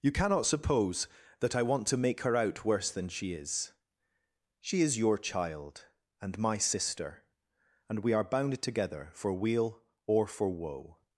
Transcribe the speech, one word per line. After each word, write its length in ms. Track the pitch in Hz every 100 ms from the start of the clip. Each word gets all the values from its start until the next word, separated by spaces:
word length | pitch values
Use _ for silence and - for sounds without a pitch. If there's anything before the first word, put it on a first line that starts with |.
You 100 | 143
cannot 360 | - 202 196 -
suppose 600 | 147 - 135 98 87 - - - -
that 140 | 123
I 60 | 123
want 240 | 120 139 104
to 100 | 127
make 240 | 127 -
her 140 | 127
out 300 | 117 107 -
worse 240 | 110 101 -
than 160 | 98 90
she 260 | - 95
is. 420 | 85 73 - - _ _ _ _ _ _ _ _ _
She 200 | - 190
is 180 | 156 117
your 200 | 110 104
child, 680 | - 98 85 76 73 - - _ _ _
and 180 | 98 95
my 180 | 110 107
sister; 680 | - 98 - - 73 - _ _ _ _ _ _ _
and 160 | 110
we 80 | 113
are 100 | 110
bound 400 | 107 135 139 127
together 480 | - 113 92 76 73
for 200 | - 104
weal 480 | 92 110 117 113 113 _ _ -
or 180 | 110 107
for 220 | - 101
woe." 480 | 87 82 69 73 80 _